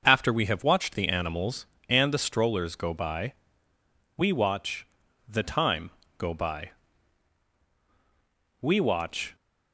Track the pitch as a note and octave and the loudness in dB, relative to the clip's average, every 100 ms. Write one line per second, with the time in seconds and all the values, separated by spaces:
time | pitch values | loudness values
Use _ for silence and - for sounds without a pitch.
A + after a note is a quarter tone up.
0 | - C3 - A2+ G2+ G2+ C#3+ F#3 - - | 6 4 4 2 0 2 2 2 0 -2
1 | G2 F2+ E2+ E2 G2 - - _ - B2 | -2 0 -2 -2 -4 -6 -14 _ 0 2
2 | C#3+ C#3+ - A#2 A2+ G#2+ E2+ - E2+ E2 | 2 0 -2 0 0 0 -4 -4 -6 -4
3 | D#2+ D#2+ A#2 _ _ _ _ _ _ _ | -6 -4 -8 _ _ _ _ _ _ _
4 | _ - F#3+ D#3 G2+ G2 - - - _ | _ -2 0 2 2 0 -6 -10 -12 _
5 | _ _ - A2 G#2 - D#3 D#2+ E2 _ | _ _ -4 -4 0 0 0 0 -6 _
6 | _ _ F2 D#2+ E2 D2+ - - _ _ | _ _ -6 -2 -4 -4 -12 -18 _ _
7 | _ _ _ _ _ _ _ _ _ _ | _ _ _ _ _ _ _ _ _ _
8 | _ _ _ _ _ _ C3 G#3 C3+ F2 | _ _ _ _ _ _ 0 2 4 0
9 | E2 - - - _ _ _ | -2 -6 -10 -14 _ _ _